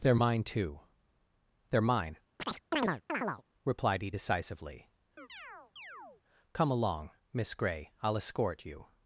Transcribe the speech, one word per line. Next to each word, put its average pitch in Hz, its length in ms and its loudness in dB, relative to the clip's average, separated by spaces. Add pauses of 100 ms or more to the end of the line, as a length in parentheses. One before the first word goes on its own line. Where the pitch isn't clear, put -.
"They're 127 140 6
mine 117 300 8
too." 82 360 -2 (880)
"They're 113 140 4
mine," 107 340 2 (1500)
replied 104 360 0
he 98 100 -4
decisively. 87 840 -4 (1600)
"Come 151 200 2
along, 92 400 0 (200)
Miss 113 220 -2
Grey, 82 380 -4 (100)
I'll 107 140 0
escort 101 480 -2
you." 69 240 -14 (180)